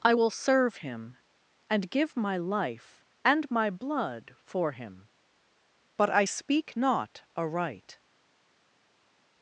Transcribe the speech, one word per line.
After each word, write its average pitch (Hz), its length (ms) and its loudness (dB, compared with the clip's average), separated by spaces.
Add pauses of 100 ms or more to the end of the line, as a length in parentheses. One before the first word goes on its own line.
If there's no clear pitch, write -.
I 233 120 8
will 226 160 4
serve 262 480 2
Him 120 400 -10 (500)
and 202 220 -2
give 302 260 -2
my 202 220 -2
life 170 680 -6 (180)
and 277 280 2
my 226 180 0
blood 190 720 -6
for 170 300 -2
Him. 104 380 -14 (880)
But 208 100 4
I 202 160 4
speak - 540 -2
not 226 480 -2 (140)
aright. 160 640 -6 (1400)